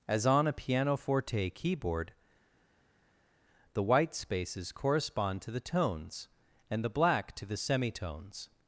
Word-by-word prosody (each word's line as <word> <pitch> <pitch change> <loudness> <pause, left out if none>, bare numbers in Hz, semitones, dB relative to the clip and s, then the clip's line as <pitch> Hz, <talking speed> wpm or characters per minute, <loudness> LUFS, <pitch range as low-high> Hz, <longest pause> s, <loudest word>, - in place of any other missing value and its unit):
As 105 +3 +1
on 140 +3 +6
a 150 - +2
pianoforte 130 -7 0
keyboard, 85 - -3 1.6
the 100 - 0
white 140 +9 +4
spaces 90 -1 -4
correspond 125 -10 0
to - - -9
the 125 +2 -4
tones, 115 - -2 0.4
and 110 +2 -1
the - - +1
black 165 +8 +3
to - - -8
the 105 0 -5
semitones. 100 - -3
115 Hz, 125 wpm, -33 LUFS, 95-140 Hz, 1.6 s, on